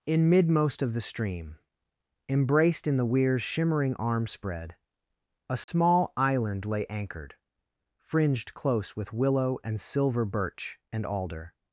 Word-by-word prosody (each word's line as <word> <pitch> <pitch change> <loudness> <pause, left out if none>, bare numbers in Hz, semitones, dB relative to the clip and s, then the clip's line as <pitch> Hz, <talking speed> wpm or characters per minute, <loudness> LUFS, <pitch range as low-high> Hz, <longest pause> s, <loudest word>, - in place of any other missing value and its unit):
In 160 +1 +4
midmost 165 -6 +4
of 120 -4 -1
the 120 - -2
stream, 85 -9 -5 0.7
embraced 145 +5 +3
in 140 -2 +2
the 125 - +1
weir's 130 0 +2
shimmering 150 -1 0
arm 115 0 -1
spread, 85 -5 -7 0.7
a 130 - -2
small 175 +4 +3
island 120 -7 0
lay 105 -1 -2
anchored, 95 -9 -9 0.6
fringed 145 -7 0
close 120 -8 -2
with 105 -2 -7
willow 130 +1 +1
and 110 -2 -4
silver 135 0 +1
birch 100 -4 -5
and 110 -1 -4
alder. 85 -4 -6
125 Hz, 135 wpm, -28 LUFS, 105-140 Hz, 0.7 s, In